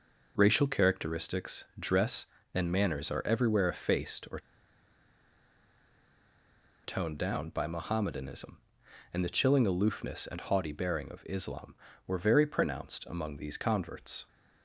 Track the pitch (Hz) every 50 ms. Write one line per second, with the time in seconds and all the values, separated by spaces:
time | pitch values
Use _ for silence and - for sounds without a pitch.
0 | _ _ _ _ _ _ _ 104 101 104 - - 143 135 - - 95 92 92 -
1 | - 82 82 80 - - - 92 - - - - - _ _ 101 90 - 92 92
2 | 104 123 - - - _ _ _ _ _ - 95 87 85 87 95 101 92 78 69
3 | - - - - - - 113 110 127 113 107 104 92 90 - - - - 98 -
4 | - - - - - - - 90 _ _ _ _ _ _ _ _ _ _ _ _
5 | _ _ _ _ _ _ _ _ _ _ _ _ _ _ _ _ _ _ _ _
6 | _ _ _ _ _ _ _ _ _ _ _ _ _ _ _ _ _ - - 101
7 | 90 82 78 76 90 95 - - 80 80 - 78 73 80 82 82 - - 113 110
8 | 104 85 76 67 73 80 - - - - - - _ _ _ _ _ - - -
9 | - - - 90 90 - - - - 131 143 139 120 98 90 90 101 107 - -
10 | - 62 - - - - - - - - 101 98 87 80 73 78 90 90 85 76
11 | 67 - - - - - 92 95 - - 69 - - - - _ - - - -
12 | _ - 95 87 87 107 117 147 151 147 - - - 76 67 71 71 - - -
13 | - - - 85 80 76 73 71 76 76 73 - - 117 110 101 85 - - -
14 | - - - - - _ _ _ _ _ _ _